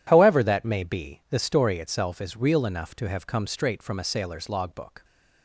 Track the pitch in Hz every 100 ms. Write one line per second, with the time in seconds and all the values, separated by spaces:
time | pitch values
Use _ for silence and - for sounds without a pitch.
0 | - 165 208 147 107 98 113 104 87 95
1 | 71 69 _ 117 - 156 117 87 80 -
2 | 90 87 92 110 131 160 117 87 80 -
3 | 107 95 - 113 101 - 139 98 - 98
4 | 87 117 90 80 - 101 90 - - -
5 | _ _ _ _